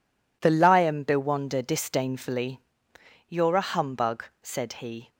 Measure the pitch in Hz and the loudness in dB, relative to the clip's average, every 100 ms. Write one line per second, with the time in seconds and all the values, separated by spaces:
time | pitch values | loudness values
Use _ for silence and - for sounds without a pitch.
0 | _ _ _ _ 170 160 175 185 165 151 | _ _ _ _ 2 6 6 6 4 0
1 | 139 143 139 143 139 135 123 156 - 139 | 0 0 0 -2 -2 -4 -2 -4 -2 -2
2 | 131 131 - 123 127 131 _ _ _ _ | -2 -4 -4 -4 -6 -10 _ _ _ _
3 | - _ _ 170 165 185 - 180 143 123 | -20 _ _ 0 2 2 0 -2 -2 0
4 | 117 117 - _ - - 117 - 123 117 | -2 -2 -12 _ -10 -6 -6 -8 -12 -12
5 | 120 | -14